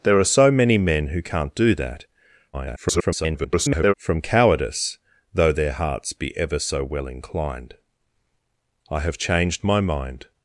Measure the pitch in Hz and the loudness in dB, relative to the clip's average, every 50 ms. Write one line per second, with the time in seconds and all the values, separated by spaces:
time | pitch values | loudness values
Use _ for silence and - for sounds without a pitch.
0 | - 104 101 98 95 - - 135 135 139 139 131 123 120 113 104 95 87 78 78 | 4 4 4 4 4 4 6 6 6 6 6 4 4 4 4 4 4 2 0 0
1 | 76 71 78 87 - - - 82 73 71 _ - 113 117 98 73 65 62 60 - | -2 -2 -4 -6 -6 -4 -4 -4 -4 -4 _ 2 2 2 2 0 -2 -8 -8 -14
2 | - _ _ _ _ _ _ _ _ _ - 67 67 65 58 - - - - - | -18 _ _ _ _ _ _ _ _ _ -10 -10 -10 -10 -12 -6 -4 -2 -2 0
3 | - - 82 - 80 80 80 76 82 73 - 85 - 143 131 82 - 101 101 _ | 0 0 -2 -2 -2 -4 -2 -4 -4 -2 -2 0 0 0 0 2 2 2 2 _
4 | - - 87 80 - - - 113 123 110 82 - 67 57 - - - - - _ | -2 -2 -2 -2 -2 0 2 4 6 6 4 2 0 -6 -6 -6 -8 -8 -10 _
5 | _ _ _ _ _ _ - 90 85 80 73 76 76 73 67 85 85 76 67 53 | _ _ _ _ _ _ 0 2 2 2 2 2 -2 -2 -2 -2 -4 -4 -4 -6
6 | - - - _ 71 69 - - 85 - 78 73 - - 80 69 67 67 73 71 | -8 -12 -10 _ -8 -8 -4 -6 -4 -4 -4 -6 -4 -4 -4 -4 -4 -4 -6 -6
7 | 67 65 65 64 - - - 85 76 73 64 62 62 - - _ _ _ _ _ | -6 -8 -10 -14 -14 -8 -6 -4 -4 -4 -6 -8 -14 -18 -20 _ _ _ _ _
8 | _ _ _ _ _ _ _ _ _ _ _ _ _ _ _ _ _ _ 73 76 | _ _ _ _ _ _ _ _ _ _ _ _ _ _ _ _ _ _ -6 -4
9 | 73 85 80 - - - 90 85 87 87 82 - - 101 104 104 101 90 78 71 | -4 -4 -4 -4 -4 0 0 2 2 0 -2 -2 0 0 0 2 0 0 -2 -4
10 | 67 65 64 62 - _ _ _ | -6 -8 -12 -14 -18 _ _ _